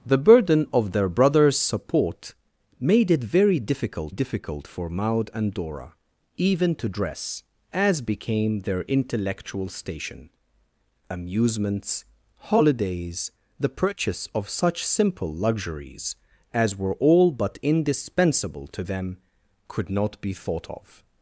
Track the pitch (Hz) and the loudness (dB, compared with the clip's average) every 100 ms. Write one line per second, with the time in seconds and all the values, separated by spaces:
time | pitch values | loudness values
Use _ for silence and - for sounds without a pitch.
0 | 120 135 160 247 180 156 151 127 104 101 | 2 2 8 8 8 2 4 0 2 0
1 | 95 98 135 151 147 - - 107 - 165 | 0 4 4 6 4 2 -4 -6 0 0
2 | 90 - - _ _ _ _ _ 127 226 | 0 -4 -18 _ _ _ _ _ 2 4
3 | 185 160 110 170 208 170 110 139 113 - | 4 2 2 4 4 2 0 -4 -2 -4
4 | 78 98 131 110 - 73 - - 85 85 | -8 -4 -4 -2 -4 -8 -8 -8 -4 -2
5 | 107 113 107 110 104 98 80 71 64 _ | 0 0 -2 -4 -4 -2 -6 -8 -12 _
6 | _ _ _ - 185 180 175 165 113 98 | _ _ _ -2 0 2 0 0 -4 -4
7 | 90 - - - _ _ _ 175 202 160 | -6 -6 -12 -12 _ _ _ 0 0 0
8 | 110 104 - 110 110 107 95 92 - 135 | -2 -4 -2 0 0 -2 -2 -4 0 0
9 | 127 113 98 95 - 98 92 - - 80 | 0 -2 -2 -6 -8 -6 -6 -8 -10 -10
10 | - 65 67 _ _ _ _ _ _ _ | -10 -12 -18 _ _ _ _ _ _ _
11 | _ 87 87 101 117 110 104 101 - - | _ -10 -4 0 0 0 -2 -4 -6 -10
12 | - _ _ _ - 214 156 120 95 90 | -12 _ _ _ 0 4 4 2 -2 -4
13 | 87 85 - _ _ _ 135 - 190 196 | -6 -8 -12 _ _ _ -6 0 -2 -2
14 | - 90 - 104 98 - 175 175 - - | -4 -4 -6 -6 -6 -2 -2 -2 -4 0
15 | 208 180 85 78 107 113 90 76 65 55 | 0 0 -6 -2 0 0 -4 -8 -12 -12
16 | - - _ _ _ 120 113 98 95 - | -12 -12 _ _ _ 0 0 0 -4 2
17 | 143 170 180 127 101 - 143 160 147 139 | 4 6 4 2 -4 -2 0 2 0 -4
18 | - - 175 139 87 71 71 - 92 95 | -4 2 2 2 -4 -8 -10 -8 -6 -4
19 | 92 92 _ _ _ _ _ - 90 98 | -4 -8 _ _ _ _ _ -6 -2 0
20 | 104 - 101 95 - 80 - - _ _ | -2 -2 -8 -6 -4 -6 -6 -14 _ _
21 | _ _ | _ _